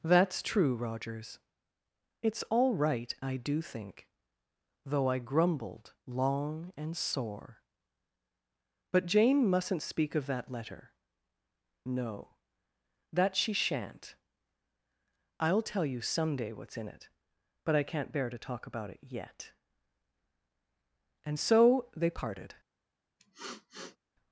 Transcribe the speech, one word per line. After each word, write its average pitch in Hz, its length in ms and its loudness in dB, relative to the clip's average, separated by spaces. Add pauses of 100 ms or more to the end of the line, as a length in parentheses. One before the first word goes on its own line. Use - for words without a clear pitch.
"That's 180 380 6
true, 143 340 4
Rogers. 113 640 -6 (840)
It's 220 220 -2
all 247 300 2
right, 139 460 0
I 131 160 -4
do 143 240 -2
think, 107 480 -12 (760)
though 135 240 0
I 127 100 2
grumbled 127 760 0 (120)
long 143 720 -2
and 156 200 -6
sore. - 680 -6 (1300)
But 180 140 4
Jane 226 420 6
mustn't 180 340 2
speak - 320 -2
of 139 120 0
that 131 260 -4
letter." 113 400 -10 (920)
"No. 123 500 -6 (760)
That 180 220 2
she - 180 0
shan't." - 640 -4 (1300)
"I'll 175 220 2
tell 196 240 -2
you 127 140 -4
some 160 360 0
day 110 160 -4
what's 107 240 -12
in 110 100 -6
it. - 220 -14 (560)
But 156 100 2
I 147 80 4
can't 143 300 -4
bear 131 180 -2
to 123 80 -8
talk - 280 -8
about 110 240 -6
it - 120 -16
yet." - 500 -10 (1700)
And 151 160 -4
so 233 520 6
they 165 180 0
parted. 104 440 -8 (1800)